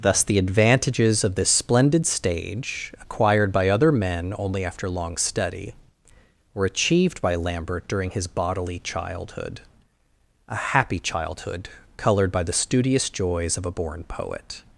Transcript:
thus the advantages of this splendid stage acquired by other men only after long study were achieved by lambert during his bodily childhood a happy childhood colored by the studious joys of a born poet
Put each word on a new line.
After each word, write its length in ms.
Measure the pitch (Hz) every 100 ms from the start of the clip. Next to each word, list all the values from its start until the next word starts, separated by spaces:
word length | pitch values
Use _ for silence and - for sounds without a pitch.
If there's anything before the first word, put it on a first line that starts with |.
thus 220 | 98 -
the 160 | - 101
advantages 840 | 92 98 110 131 - 120 113 107
of 120 | 104
this 140 | 95 90
splendid 580 | - - 120 143 165 165
stage 840 | - 95 85 87 98 - - - -
acquired 520 | - - 107 107 101
by 180 | 98 95
other 220 | 104 156
men 420 | 139 92 85 90 104
only 280 | 101 95
after 240 | 90 - 95
long 260 | 90 82
study 580 | 85 - - 92 92 95 - _ _ _ - _ _ _
were 100 | 104
achieved 560 | 95 - - 170 180 -
by 140 | 92
lambert 520 | 87 87 85 85 87 -
during 220 | 101 92
his 220 | 101 90
bodily 500 | - 87 92 90 87
childhood 800 | - 90 87 90 90 - - - - _ _ _ _ _ _ _ _
a 80 |
happy 460 | 113 - 139 127 90
childhood 680 | - 87 80 82 95 90 - - - -
colored 340 | 117 101 95
by 120 | 92
the 100 | 87
studious 560 | - - 127 131 131 -
joys 480 | - 90 87 85 101
of 80 |
a 80 | 90
born 320 | 87 82 82
poet 580 | 80 - 50 50 _ - _